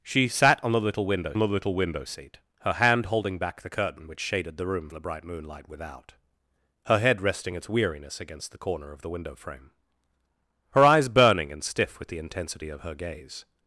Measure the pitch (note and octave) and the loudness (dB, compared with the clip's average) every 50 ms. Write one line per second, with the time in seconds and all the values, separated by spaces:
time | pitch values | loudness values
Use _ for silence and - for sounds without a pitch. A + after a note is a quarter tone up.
0 | _ - - C3+ C3 A#2+ - - C#3 C3+ D3+ - - A#2 A2+ A2+ G#2+ G#2+ - G#2+ | _ 0 2 2 2 2 4 6 6 6 6 4 2 0 2 2 2 0 0 0
1 | G2+ F#2+ G2+ F#2 E2 D#2 D2 A2 A2 G#2 G2+ G2 - G2+ F2+ F#2 F#2 E2+ D#2 D2 | 0 0 0 0 0 -2 0 0 0 2 0 -2 -2 -2 0 0 0 0 -2 -6
2 | C2+ - - - C#2 C#2 - _ _ _ _ _ - G2+ E2+ F#2+ A#2+ A#2+ A#2+ A#2+ | -8 -10 -14 -14 -16 -20 -20 _ _ _ _ _ -4 -4 0 4 4 4 4 4
3 | A2 F#2 A2 A2+ G2+ G2+ F#2 E2+ F2+ F2 - - - - - - G2+ F#2 - - | 0 -2 -2 -2 -2 -2 -4 -4 -6 -6 -8 -12 -16 -8 -4 -4 -4 -4 -6 -10
4 | D#2 D#2 E2 - - - G#2 F#2+ E2 E2 D#2 E2+ F2+ F#2 F#2+ F2 D#2 D2+ E2 D#2+ | -16 -16 -12 -10 -6 -4 -4 -4 -4 -6 -8 -6 -4 -4 -4 -4 -6 -8 -16 -10
5 | D#2 E2+ D#2+ D#2 D#2 E2+ F2 D#2+ D#2 D#2 D2 D2 - - D2+ D2+ D#2+ D#2 C2+ B1 | -8 -8 -10 -8 -10 -12 -12 -12 -12 -12 -16 -16 -16 -16 -14 -12 -12 -14 -14 -16
6 | _ - _ _ _ _ _ _ _ _ _ _ _ _ _ _ _ - A#2 G#2 | _ -20 _ _ _ _ _ _ _ _ _ _ _ _ _ _ _ 2 2 4
7 | A2 B2+ B2 F#2+ F#2+ G2+ F#2 - - F#2 F2 F2 - - G#2 A#2 A2 F2 D#2 D2 | 4 2 2 2 0 -2 -2 -2 -8 -8 -8 -8 -8 -2 0 0 0 0 -2 -8
8 | D2 C#2+ - - F2+ D#2+ D#2+ D2+ - - - - - G2 F2 D#2 D2 D2 D2 C#2+ | -12 -14 -14 -14 -14 -14 -14 -14 -14 -16 -16 -10 -6 -6 -6 -6 -8 -14 -16 -12
9 | - E2+ E2+ F2 E2 D2+ C#2 - - - C#2+ C2 C2+ C2+ _ _ _ _ _ _ | -10 -8 -8 -8 -8 -10 -14 -14 -14 -14 -14 -14 -18 -20 _ _ _ _ _ _
10 | _ _ _ _ _ _ _ _ _ _ _ _ _ _ - C#3 C#3 C#3+ D#3 D#3 | _ _ _ _ _ _ _ _ _ _ _ _ _ _ 6 8 8 10 8 6
11 | C#3 B2 G#2+ B2+ B2 A2+ G2+ F2 D#2 C#2+ D2 D2+ - - - - - - - - | 4 4 6 8 8 8 6 4 0 -6 -8 -10 -10 -6 -2 -2 -2 -2 -4 -16
12 | - - F2 D#2+ D#2+ D#2+ - F#2 E2+ D#2+ - - D#2+ D#2 D2 D2 - E2+ D#2 C#2+ | -12 -10 -10 -10 -10 -8 -8 -8 -8 -8 -10 -12 -12 -12 -12 -10 -10 -12 -10 -8
13 | F2 E2+ D#2 D2+ C#2+ C2 - - - _ _ _ _ | -10 -10 -10 -12 -16 -18 -18 -18 -20 _ _ _ _